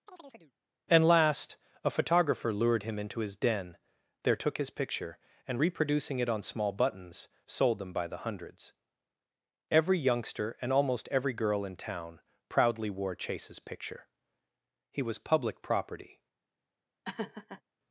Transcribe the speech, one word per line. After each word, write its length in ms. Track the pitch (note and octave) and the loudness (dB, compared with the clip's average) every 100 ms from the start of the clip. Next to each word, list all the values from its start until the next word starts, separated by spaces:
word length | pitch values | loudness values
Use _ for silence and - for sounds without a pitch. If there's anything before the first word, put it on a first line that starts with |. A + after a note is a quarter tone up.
| - F4+ C#4+ G3+ D#3 _ _ _ _ | -20 -20 -20 -20 -20 _ _ _ _
And 160 | E3 D#3+ | 6 8
last, 500 | E3+ D#3 D3 - - _ _ | 6 4 0 -6 -12 _ _
a 60 | D3 | -2
photographer 640 | - - E3+ D#3 B2+ A#2+ | 0 2 2 4 0 -2
lured 300 | G#2 A#2 A#2 | 2 2 2
him 140 | A2 G#2 | 0 -4
into 220 | G#2 A#2 | -4 -4
his 160 | G#2 | -4
den, 420 | G2 B2 G#2+ F2+ F2 _ _ _ _ | 0 0 0 -4 -14 _ _ _ _
there 120 | C3 | 0
took 240 | A2 D3+ - | 2 0 -2
his 120 | C#3 | -6
picture, 480 | - C3+ - E2+ - _ _ - | -4 -6 -4 -8 -12 _ _ -6
and 160 | A#2+ | 0
reproducing 600 | E3+ - C#3+ D3 - C3 | 0 0 0 0 -2 -2
it 100 | A#2+ | 0
on 140 | A2 | 0
small 280 | - A2+ G#2 | -2 -2 -2
buttons, 560 | G2+ C3 G2 F2+ - - _ - | 2 0 0 -12 -12 -14 _ -14
sold 320 | - C3 G#2 | 0 2 2
them 120 | F#2 | -4
by 160 | F2+ E2+ | -4 -4
the 100 | F2 | -4
hundreds. 560 | A#2 G2+ E2+ F2+ - _ _ _ _ _ _ _ _ _ _ | -6 -8 -12 -12 -16 _ _ _ _ _ _ _ _ _ _
Every 260 | D#3 D#3+ F#3 | 2 4 2
youngster 600 | C3 A#2+ - - A2 - | 4 2 -2 -4 -4 -4
and 100 | B2+ | 0
almost 380 | C3+ C#3+ B2 - | 2 2 -2 0
every 240 | C3+ C3+ | 0 0
girl 320 | A2 A2 G#2 G2 | 0 0 2 -2
in 100 | F#2 | -6
town 460 | - F#2 E2+ E2+ _ _ _ | -6 -6 -8 -14 _ _ _
proudly 420 | - B2 A2+ A2 | 4 4 2 -4
wore 240 | F#2+ F#2+ F2+ | -2 -4 -4
Chase's 440 | - F#2 - F#2 | -6 -6 -6 -12
picture. 480 | - F#2 - - - _ _ _ _ _ _ _ _ | -12 -10 -10 -12 -16 _ _ _ _ _ _ _ _
He 100 | - | -4
was 160 | A#2+ G#2+ | -2 -4
public 440 | - D#3 A#2 - | 0 2 2 -6
property. 600 | - G#2+ - E2+ - - _ _ _ _ _ _ _ _ - - G#3+ - - F#3+ _ _ _ | -2 -2 -2 -12 -14 -20 _ _ _ _ _ _ _ _ -12 -8 -8 -10 -18 -20 _ _ _